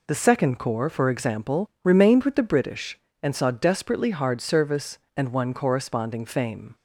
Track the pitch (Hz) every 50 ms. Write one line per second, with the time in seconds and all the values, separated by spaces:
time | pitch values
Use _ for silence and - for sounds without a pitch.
0 | _ - 151 - - 240 240 - - 139 123 - - 131 110 113 123 160 - -
1 | 135 131 123 - - 127 110 107 107 - 135 165 208 _ _ _ _ 180 180 185
2 | 196 208 240 254 - 285 277 - 247 - - 135 117 - - - - - - _
3 | _ _ _ _ - 143 131 - 139 127 123 110 - 170 190 - - - 240 -
4 | 233 240 196 147 139 131 123 120 - - 170 160 151 143 147 143 - - - _
5 | _ _ _ - 139 123 120 131 123 127 123 - 147 131 127 135 131 - - 117
6 | 113 113 113 113 117 - - 147 123 113 107 98 107 104 - _